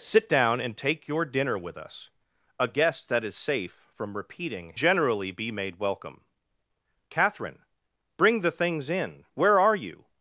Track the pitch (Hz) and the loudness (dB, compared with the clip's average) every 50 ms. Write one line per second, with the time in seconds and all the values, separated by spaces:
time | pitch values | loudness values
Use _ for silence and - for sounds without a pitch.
0 | - - - 220 214 - 160 135 123 113 117 127 131 120 110 - - 139 160 156 | -8 4 2 2 4 4 2 4 4 4 2 0 -2 -6 -6 -4 -4 -4 -4 -4
1 | - - 147 160 165 143 123 131 139 135 113 95 87 85 78 80 78 - - - | -6 -6 -4 -4 -4 -2 -2 -2 0 0 -2 -4 -4 -8 -10 -10 -14 -14 -16 -18
2 | - - _ _ _ _ _ _ _ _ _ - 127 117 104 139 156 165 147 - | -20 -20 _ _ _ _ _ _ _ _ _ -4 -4 -2 0 2 2 2 0 -2
3 | - - 123 117 110 104 - - - - 143 117 92 87 - _ _ _ _ _ | -4 -2 0 0 0 -2 -8 -6 -4 -2 -2 -2 -4 -8 -12 _ _ _ _ _
4 | 113 104 101 104 95 _ - - 175 156 113 92 85 82 80 - 143 170 190 185 | -8 -6 -6 -8 -10 _ -12 -10 -8 -8 -8 -8 -12 -12 -6 2 2 4 4 4
5 | 156 127 113 101 98 95 90 - 110 117 110 101 98 98 87 87 104 98 95 - | 4 2 2 0 -2 -6 -6 -6 -8 -6 -4 -6 -6 -6 -6 -4 -2 -2 -2 -4
6 | - 76 67 _ _ _ _ _ _ _ _ _ _ _ _ _ _ _ _ _ | -8 -16 -16 _ _ _ _ _ _ _ _ _ _ _ _ _ _ _ _ _
7 | _ _ - 160 180 202 - - 113 80 65 - _ _ _ _ _ _ _ _ | _ _ 0 2 2 2 0 -4 -10 -10 -10 -14 _ _ _ _ _ _ _ _
8 | _ _ _ - 175 214 233 220 175 170 156 - 170 175 170 156 135 135 175 190 | _ _ _ 4 4 4 4 4 0 -2 0 0 -2 0 0 -4 -4 -4 -2 -2
9 | 147 92 73 71 _ _ _ - 165 202 208 190 190 220 214 190 117 85 78 - | -4 -6 -8 -16 _ _ _ 2 4 4 6 6 6 4 2 0 -4 -10 -12 -14
10 | _ _ _ _ | _ _ _ _